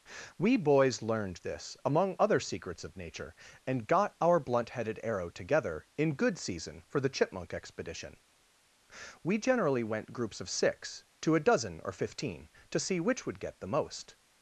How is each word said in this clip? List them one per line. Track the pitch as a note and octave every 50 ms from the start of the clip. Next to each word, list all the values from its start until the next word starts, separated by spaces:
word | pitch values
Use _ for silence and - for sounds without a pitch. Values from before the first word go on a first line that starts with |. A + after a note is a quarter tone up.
| _ - - - - - - -
We | D#3 A3 C4
boys | A#3+ D#3 D3 C#3+ C3+ C3+ C3+ A#2 - A2
learned | G#2+ A2+ A2 G#2 F#2 F2 - -
this, | - D#2 D2+ - - - - _
among | C3 C#3 D#3+ G3 G3 F3
other | - G3 G#3+ G3 C3+
secrets | - - A2 F#2 - F#2 E2+ - -
of | E2 -
nature, | F#2+ F2 D#2+ - - D#2 C2+ - - - - - - _
and | C3 C3 B2+ A2
got | - E3 F#3 G#3 G3 - _
our | D#3+ E3+ F3 E3+
blunt | C3 C3 A#2+ A#2+ A#2 A#2
headed | - C3 A2+ A2 G#2+ - -
arrow | A2+ A2 F#2+ F2 E2+
together | - - F#2+ F2+ C3+ D#3 C3 F#2+ D#2+ D2+ - _ _
in | - D3+ D#3+ C#3+
good | C3 A#3 B3 F#3
season | - - - F#2+ D#2+ - - D2+ E2+ -
for | _ - D3
the | B2+ C3+
chipmunk | - - - - - F#2 F2 -
expedition. | - F2 - - - - E2+ E2 E2 - - D2 - _ _ _ _ _ _ _ _ _ _ _ _ _ _ _ - - - - - - -
We | D#3 G#3 A3
generally | - C4 B3+ A#3+ F#3+ D3 C3+ B2
went | A#2 G#2+ A2 G#2+ - -
groups | A#2 B2+ A#2+ G2+ - -
of | G2+
six | - - - - - - - - - - - - _ _ _
to | - E3 D#3
a | E3
dozen | D3+ A#3+ A#3 F3+ A#2 G2 E2 - -
or | -
fifteen, | - - B2+ - - - D#3+ B2 E2+ C2+ D2 - _ - - _
to | -
see | E3+ - - F#3+ E3+
which | E3 A3+ B3+ - -
would | C3 G2+ -
get | - D#2 - _
the | -
most. | F#2 A2+ D3+ - - - - - - - _ _ _ _ _